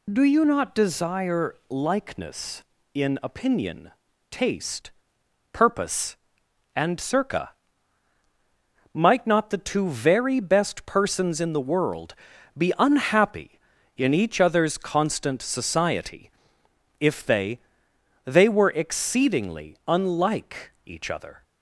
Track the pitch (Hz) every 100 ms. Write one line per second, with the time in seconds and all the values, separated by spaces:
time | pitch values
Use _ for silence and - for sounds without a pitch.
0 | - 202 277 302 302 285 262 - 202 -
1 | 165 190 180 170 156 - _ 135 151 202
2 | - - 80 - - - _ _ _ 139
3 | 139 135 131 - 262 233 95 80 80 _
4 | _ _ _ - 233 98 - - - _
5 | _ _ _ _ _ - 233 - 85 -
6 | - - _ _ _ _ _ - 160 175
7 | - 262 262 82 67 _ _ _ _ _
8 | _ _ _ _ _ _ _ _ _ 165
9 | 170 254 226 214 214 196 - 202 190 123
10 | 135 202 254 262 180 196 202 - - 196
11 | 202 - 185 156 165 156 127 180 147 82
12 | 82 - - - - - 175 - 269 285
13 | - 214 202 - - _ _ _ _ -
14 | 131 151 226 - 180 170 160 - - 151
15 | 151 - 143 131 - - - 160 170 101
16 | - 71 - _ _ _ _ _ _ _
17 | 151 - - 110 98 120 _ _ _ _
18 | _ _ - 143 214 208 196 151 156 -
19 | - 247 269 160 98 80 78 - - 175
20 | 190 170 190 190 - - - _ - 82
21 | - 78 78 69 _ _